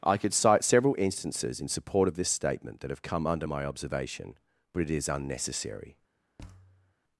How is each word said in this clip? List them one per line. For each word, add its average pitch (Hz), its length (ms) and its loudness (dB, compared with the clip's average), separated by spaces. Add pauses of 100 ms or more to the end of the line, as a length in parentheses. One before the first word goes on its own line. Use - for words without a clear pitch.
I 98 140 4
could 104 160 0
cite 104 320 6
several 123 340 6
instances 82 600 -2
in 71 80 -6
support 95 400 2
of 85 80 0
this 87 140 -2
statement 65 540 -4
that 67 100 -8
have - 100 -8
come 80 240 -2
under 80 220 0
my 73 180 -4
observation, 67 760 -6 (360)
but 87 80 -2
it 76 80 0
is 76 180 0
unnecessary. 67 920 -6 (1200)